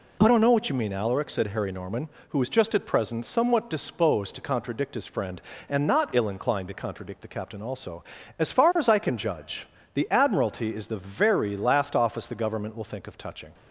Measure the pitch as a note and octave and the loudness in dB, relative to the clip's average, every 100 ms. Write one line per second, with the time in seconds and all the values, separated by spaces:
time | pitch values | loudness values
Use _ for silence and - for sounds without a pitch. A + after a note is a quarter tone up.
0 | _ - G#3+ A#3 A3 A3 - C3+ A2 G2 | _ 4 6 6 6 4 2 -2 0 0
1 | A2 C3 D3 - G#2+ G#2 G2+ F#2 F#2 A2+ | 0 0 -2 -2 0 0 -2 -2 -4 -4
2 | D#3 - - C3+ B2 A3+ G#3+ G3+ - C3 | -6 -12 -6 -2 2 2 2 0 2 0
3 | G#2+ A#2 A#2+ - A#3+ A#3+ A#3 D#3 - - | 0 -4 -2 0 2 2 0 -8 -8 2
4 | E3 A2+ G2 - - B2+ A#2 A2+ C#3 A#2 | 2 2 -2 -8 -4 -4 -2 -4 -4 -6
5 | - - F#2+ F2+ - - - C#3+ D3 C#4 | -6 -4 -4 -6 -12 -18 -4 0 2 2
6 | D#4 B2 A2 F#2+ - G#2 F#2 F#2+ A2 F#2 | 2 2 0 -2 -2 -2 -4 -8 -8 -8
7 | G2 G2 - A#2 F#2+ G2 A2 C3 - E2+ | -12 -12 -10 -8 -8 -8 -8 -8 -8 -12
8 | - - - - D#3+ - D#4 F4+ B3 G#3+ | -14 -20 -20 -4 0 4 4 4 4 4
9 | - A#2 A2 E2 D2+ - - _ _ C#3 | 2 -2 -4 -6 -10 -12 -14 _ _ -4
10 | E3+ G#3 C#4 F3+ A2+ - A2+ A2 G2+ G#2+ | 2 2 4 4 0 0 -4 -4 -6 -8
11 | F#2+ G2 G#3+ F#3 G#2 G2 A#2 C#3+ C#3 C#3 | -8 0 2 4 0 0 2 2 2 2
12 | A#2 - - A2 A2 G#2+ G#2+ A2 G#2+ G2+ | 2 0 -8 -4 -2 -2 -6 -8 -8 -8
13 | - - F#2 - D#2 - - | -10 -12 -12 -12 -16 -20 -20